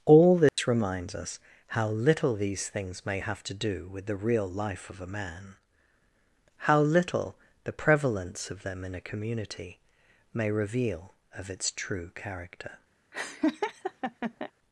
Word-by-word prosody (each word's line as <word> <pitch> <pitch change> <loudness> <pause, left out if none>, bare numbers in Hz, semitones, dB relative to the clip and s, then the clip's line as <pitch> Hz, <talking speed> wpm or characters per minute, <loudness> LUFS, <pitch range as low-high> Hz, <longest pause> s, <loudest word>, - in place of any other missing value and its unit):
All 165 +4 +12
this 150 -6 +5
reminds 95 -7 0
us - - -7 0.3
how 115 -1 0
little 115 +3 +3
these 100 -2 -2
things 95 -3 -7
may 100 -2 -2
have 100 +2 -5
to 100 - -5
do 95 -4 -4
with 95 -1 -10
the 105 - -3
real 110 0 +1
life 100 +2 -6
of 100 -3 -14
a 90 - -9
man, 95 -1 -9 1.0
how 150 0 +6
little 170 +4 +3 0.3
the - - -6
prevalence 120 - +2
of 95 +3 -11
them 95 -1 -7
in 95 0 -8
a 90 - -8
community 105 +1 -7 0.5
may 110 -2 0
reveal 105 -4 -2 0.2
of 95 0 -11
its 95 +3 -1
true 90 -4 -6
character. 90 -3 -11
105 Hz, 140 wpm, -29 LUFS, 95-115 Hz, 1.0 s, All